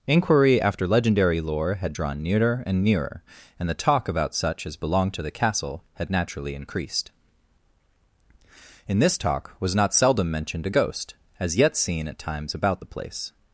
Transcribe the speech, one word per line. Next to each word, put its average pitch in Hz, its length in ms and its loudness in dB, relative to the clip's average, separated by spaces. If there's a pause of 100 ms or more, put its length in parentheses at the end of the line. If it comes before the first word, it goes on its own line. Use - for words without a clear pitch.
Inquiry 139 540 4
after 95 260 0
legendary 98 540 4
lore 78 340 -2
had 90 180 -6
drawn 73 300 -6
nearer 113 440 0
and 92 180 0
nearer, 101 380 0 (360)
and 87 100 -4
the 82 60 -2
talk 143 340 2
about 82 260 0
such - 320 -4
as 78 100 -10
belonged 92 380 0
to - 80 -8
the 76 80 -4
castle 82 540 -2 (100)
had 87 160 -6
naturally 78 440 -4
increased. - 580 -8 (1800)
In 101 120 2
this 175 180 2
talk - 420 -4
was 92 160 -2
not 104 180 2
seldom 107 380 2
mentioned 80 340 -4
a 95 40 -2
ghost, - 480 -2 (240)
as 82 160 -4
yet 143 200 4
seen 80 320 -2
at 67 100 -12
times 76 360 -8
about 92 280 -2
the - 60 -14
place. - 460 -12 (240)